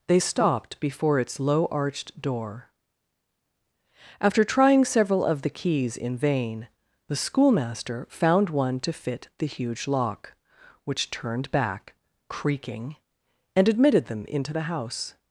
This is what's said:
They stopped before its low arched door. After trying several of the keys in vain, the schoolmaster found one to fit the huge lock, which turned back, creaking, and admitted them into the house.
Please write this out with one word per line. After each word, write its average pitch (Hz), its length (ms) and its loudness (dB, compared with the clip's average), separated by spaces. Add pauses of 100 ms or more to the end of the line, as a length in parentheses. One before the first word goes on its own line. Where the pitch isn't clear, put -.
They 180 120 4
stopped 180 640 0
before 147 380 0
its - 200 -4
low 147 280 0
arched - 540 -6
door. 117 500 -6 (1500)
After 202 220 4
trying 269 420 6
several 196 400 2
of 143 180 0
the 147 60 -2
keys 139 480 -2
in 123 200 -4
vain, 120 520 -2 (400)
the 147 80 -4
schoolmaster 135 920 0
found 175 420 2
one 131 300 0
to 170 120 -4
fit - 360 -8 (100)
the 156 80 -2
huge 120 400 -6
lock, 123 480 -2 (500)
which - 260 -4
turned 120 400 -6
back, 110 440 -2 (340)
creaking, 135 680 -6 (580)
and 190 140 6
admitted 226 380 4
them 107 200 -6
into 143 260 -4
the 160 100 -4
house. 147 520 -8 (160)